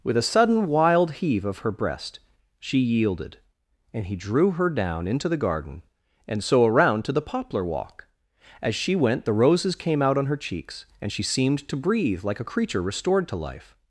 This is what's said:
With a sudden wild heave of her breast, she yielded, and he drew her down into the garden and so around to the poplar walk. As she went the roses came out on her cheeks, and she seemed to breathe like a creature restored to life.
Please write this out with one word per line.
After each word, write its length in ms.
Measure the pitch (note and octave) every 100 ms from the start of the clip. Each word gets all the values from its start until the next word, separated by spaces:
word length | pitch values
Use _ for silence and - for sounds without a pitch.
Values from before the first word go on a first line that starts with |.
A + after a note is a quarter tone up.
With 140 | - A#2
a 60 |
sudden 420 | - A3 A3+ A3+
wild 460 | F#3 D3 E3 E3+ E3+
heave 320 | C#3+ F3 G#2+
of 140 | G2+ F#2+
her 100 | A2+
breast, 500 | F#2+ F#2+ C2+ - - _ _ _ _
she 200 | - C3
yielded, 580 | B2 A#2 G#2+ F2 - - _ _ _ _ _
and 140 | A2+ F#2+
he 80 |
drew 360 | G2 F#2 B2 G3
her 160 | E3+ F3+
down 360 | C#3 F#2 E2 F2+
into 220 | C3 E3+
the 80 | E3
garden 460 | G#2 D#2+ D2+ E2 _ _ _ _ -
and 160 | G#2+
so 220 | - C3
around 380 | A#2 A#2+ E3 G#2+
to 80 | A2
the 100 | C#3+
poplar 420 | - B3+ C4 G#2+
walk. 440 | F2 D2 G1+ - _ _ _ _ - -
As 120 | A#2+
she 220 | - -
went 300 | F#3 A#2+ B2+
the 80 | -
roses 420 | G#2+ C3 F3 F#3+
came 260 | E3+ E3+ D3+
out 160 | C3+ C#3
on 100 | C#3
her 100 | C#3+
cheeks, 480 | - F2 - - - _
and 100 | G#2
she 120 | -
seemed 440 | G#2 - C3 C#3+ -
to 80 |
breathe 480 | C#3+ D#3+ A3+ D3 F2
like 160 | G2+ G#2
a 60 |
creature 360 | A#2 - A3+ G2+
restored 460 | F2+ - F#3 F#3+ F3
to 60 |
life. 400 | F2 D2 C2 - _ _